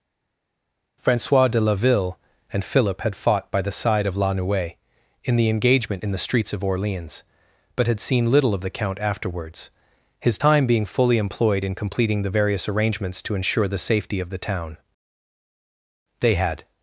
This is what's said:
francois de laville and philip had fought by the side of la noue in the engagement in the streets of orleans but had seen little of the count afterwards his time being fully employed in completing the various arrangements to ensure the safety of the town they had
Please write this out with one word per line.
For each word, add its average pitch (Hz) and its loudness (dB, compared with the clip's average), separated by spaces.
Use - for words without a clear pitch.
francois 131 4
de 113 0
laville 104 0
and 98 -2
philip 107 0
had 107 -2
fought 104 0
by 98 0
the 95 -4
side 107 0
of 95 -2
la 98 0
noue 92 -2
in 120 0
the 113 4
engagement 110 0
in 104 -4
the 95 -2
streets - 0
of 98 -6
orleans 95 -4
but 117 0
had 113 0
seen 120 2
little 131 4
of 92 -4
the 95 -4
count 95 -4
afterwards 90 -6
his - 2
time 147 4
being 113 2
fully 123 2
employed 101 0
in 95 -2
completing 107 -2
the 95 -2
various 104 0
arrangements 104 -2
to - -4
ensure 98 0
the 95 -2
safety 101 -2
of 87 -6
the 92 -8
town 85 -6
they 113 2
had 85 -2